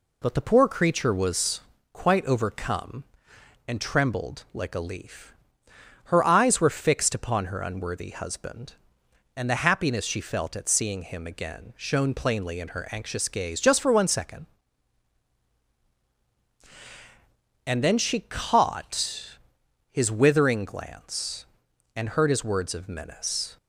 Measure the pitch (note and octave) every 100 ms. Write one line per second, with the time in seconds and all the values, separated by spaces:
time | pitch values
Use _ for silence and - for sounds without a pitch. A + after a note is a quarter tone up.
0 | _ _ B2 - - A#3+ C4+ - E3+ -
1 | C3 F#2+ F#2 E2+ - - _ _ _ -
2 | F3 F#3+ - B2 G#2+ - - F#2+ - C3
3 | - _ _ - - _ - A#2 - C#3+
4 | C#3 F#2+ C2+ C#3 - - F2+ F#2+ E2+ F#2+
5 | - - - _ _ _ _ - - -
6 | - F3 E3 F3+ B3+ - D3 - - D3
7 | - - - A2+ F#2 F#2+ F#2 F#2 F2+ F2+
8 | G2 - F2 - - - C3 - _ _
9 | _ _ _ - B2 A#2+ D#3+ F#3 D#3 A#2
10 | - G#2+ - G#2 E2 G#2 - - G#2+ G2
11 | F2 F2 E2+ F2+ E2 - G#2+ - - C#3
12 | C#3 B2 C3+ A2 F2 F2 F2 F2+ - A2
13 | - G#2+ - G#2 F2 E2 B3+ C#4 C4+ A3
14 | F#3+ - F2 - D#3 _ _ _ _ _
15 | _ _ _ _ _ _ _ _ _ _
16 | _ _ _ _ _ _ - - - -
17 | - - _ _ _ _ - B2 D3 A3+
18 | - A#3 - - - A#3 - - - -
19 | - - - - _ _ _ _ _ -
20 | A2+ G#2+ C#3+ D3+ C#3 A2+ F#2+ - - -
21 | - - - - - _ _ _ _ A2
22 | A2+ - D#3 B2+ A2 G2 F#2 E2+ F#2 E2
23 | - - - - - -